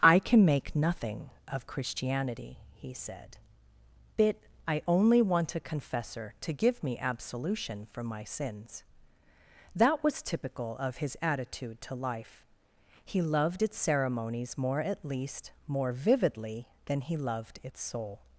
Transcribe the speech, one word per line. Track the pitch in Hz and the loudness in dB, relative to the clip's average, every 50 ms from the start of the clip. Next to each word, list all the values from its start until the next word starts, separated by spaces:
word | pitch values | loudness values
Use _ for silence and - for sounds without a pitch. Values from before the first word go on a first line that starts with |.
| - | 10
"I | 165 165 | 8 8
can | 190 - - 240 226 202 | 8 6 6 8 8 8
make | 165 143 139 - - - | 8 6 2 0 -2 -2
nothing | 151 151 170 175 - - 110 107 113 - 127 - - _ | 0 0 0 0 -2 -4 -6 -6 -8 -12 -14 -18 -20 _
of | - 135 131 - | -8 -8 -8 -8
Christianity," | - - 139 127 - - - 139 127 135 135 135 127 117 127 120 123 127 - - - - | -6 -8 -6 -6 -4 -6 -4 -2 -2 -2 -2 -2 -4 -6 -8 -12 -14 -14 -18 -20 -20 -18
he | - - 131 | -12 -12 -12
said, | 127 - - - 95 92 - - - - - - - _ _ - _ - - - _ - - - _ | -10 -10 -10 -10 -12 -12 -14 -18 -20 -20 -20 -20 -20 _ _ -20 _ -20 -20 -20 _ -20 -20 -8 _
"bit | - 214 214 208 - - - - - - | 4 4 4 4 -2 -12 -20 -20 -10 -4
I | - 156 156 - | -2 -2 0 2
only | - 170 185 208 226 233 240 | 2 4 6 6 8 8 8
want | 226 190 180 170 165 - - | 6 6 4 2 2 0 -4
a | 165 | -8
confessor | - - 156 147 - - - 120 113 - - 117 110 107 - _ | -6 -4 -6 -6 -4 -4 -4 -4 -4 -6 -10 -10 -10 -10 -12 _
to | - - 151 | -6 -6 -2
give | - 214 240 240 - | 2 2 0 2 0
me | - 139 120 | -4 -6 -4
absolution | - 131 131 123 - - - - 120 131 170 214 208 - - 110 104 104 | -2 -4 -4 -4 -4 -8 -10 -8 -4 -2 -2 -2 -4 -4 -8 -8 -8 -10
for | - - 123 120 | -10 -10 -8 -6
my | 117 110 107 107 | -6 -6 -8 -10
sins." | - - - 147 123 104 104 110 - - - - _ - - - _ _ _ _ _ _ _ - - - - - - - | -10 -8 -6 -6 -6 -6 -10 -14 -14 -16 -18 -18 _ -20 -20 -20 _ _ _ _ _ _ _ -20 -20 -20 -20 -20 -12 2
That | 175 220 269 320 - - | 4 4 4 4 2 0
was | 302 - - - | 0 0 0 -6
typical | - - 143 - 131 _ - 120 113 113 131 | -6 -6 -4 -6 -8 _ -6 -8 -6 -6 -4
of | 139 131 123 | -4 -6 -4
his | - 156 135 - - | -4 -6 -6 -4 -4
attitude | - 165 147 131 127 _ - - 131 117 113 - | -2 -2 -2 -2 -4 _ -8 -10 -8 -10 -10 -12
to | - - 135 | -10 -10 -8
life. | 123 131 127 120 113 113 - - - _ _ _ _ _ _ _ _ _ _ _ - _ | -6 -4 -4 -6 -6 -10 -14 -20 -20 _ _ _ _ _ _ _ _ _ _ _ -20 _
He | - - 185 | -2 0 0
loved | 170 156 151 151 147 170 180 185 | 2 2 4 4 2 2 2 0
its | 214 214 - | -2 -2 0
ceremonies | - - 175 147 139 135 127 123 117 113 113 117 120 123 120 - | -2 0 2 2 2 2 2 0 -2 -2 -2 -4 -4 -4 -6 -4
more | - 131 127 135 147 | -2 0 0 0 0
at | 127 180 202 - - | 0 -2 -4 -4 -4
least, | 143 139 127 131 139 - - - - - _ _ | -6 -4 -4 -4 -6 -8 -12 -14 -16 -20 _ _
more | - 143 139 135 127 | -4 -2 0 0 0
vividly | 123 127 143 208 262 254 208 151 - 110 110 110 110 117 120 _ _ _ _ | -2 0 4 4 4 6 4 0 0 -2 -8 -8 -8 -10 -10 _ _ _ _
than | - 143 143 | -4 -2 -2
he | 127 156 170 | -2 -2 -4
loved | 151 139 123 113 113 113 - - - | -2 -2 -2 -2 -4 -6 -10 -16 -14
its | - 135 - - | -14 -14 -12 -10
soul. | - - - 120 110 101 101 - - - - | -10 -8 -6 -6 -6 -8 -10 -14 -18 -20 -20